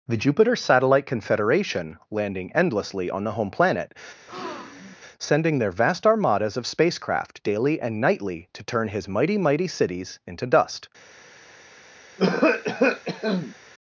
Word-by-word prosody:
The 115 - -2
Jupiter 145 - +4
Satellite 135 - +4
Confederation 105 - -1
landing 100 -4 -5
endlessly 95 -2 0
on 95 - -5
the 110 0 -4
home 105 -3 -3
planet, - - +1 1.2
sending 150 -1 +1
their 105 - 0
vast 180 - 0
armadas 195 - +3
of 125 -2 -5
spacecraft 155 +8 -2
daily 140 +10 0
and 110 -3 -5
nightly 90 -5 -1
to 115 - -15
turn 115 0 -2
his 105 -2 -6
mighty 105 - 0
mighty 180 -1 +1
cities 90 - -4
into - - -8
dust. - - +2
115 Hz, 115 wpm, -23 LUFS, 100-150 Hz, 1.2 s, Jupiter